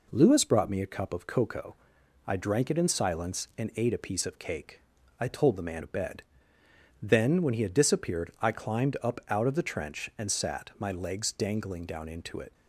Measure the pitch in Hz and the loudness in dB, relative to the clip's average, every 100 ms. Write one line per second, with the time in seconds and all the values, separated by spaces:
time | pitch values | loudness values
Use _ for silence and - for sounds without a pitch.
0 | _ 110 185 302 - 113 90 95 98 - | _ 6 8 8 6 4 4 -2 -2 -4
1 | 98 87 - - 113 - - - _ _ | -4 -6 -2 0 0 -2 -12 -16 _ _
2 | _ _ - 98 101 107 131 156 175 - | _ _ -6 -4 0 0 2 0 0 2
3 | 98 82 87 - - - 113 - 117 101 | 0 0 -4 -6 -8 -8 -6 0 0 0
4 | - 92 95 - - 80 - - _ _ | -4 -4 -4 -8 -8 -8 -8 -20 _ _
5 | _ _ 120 - 147 92 85 82 - 104 | _ _ -6 2 2 2 -6 -8 -6 -6
6 | 85 - _ _ _ _ _ - _ _ | -6 -8 _ _ _ _ _ -20 _ _
7 | 104 117 117 180 160 113 101 90 147 190 | 4 6 6 4 2 0 2 4 4 2
8 | - 85 85 - 113 110 - 113 139 127 | 0 -4 -4 0 0 0 -2 0 0 0
9 | 117 - - 104 123 143 165 - 76 - | -4 -4 -2 0 2 0 -4 -4 -6 -8
10 | - - 104 - 92 69 - - 101 90 | -12 -8 -4 -2 -2 -4 -10 -8 -6 -4
11 | 90 98 110 - 101 107 101 87 85 82 | -6 -4 -4 -2 -2 -2 -4 -8 -8 -8
12 | 80 82 - - - _ | -8 -10 -10 -10 -12 _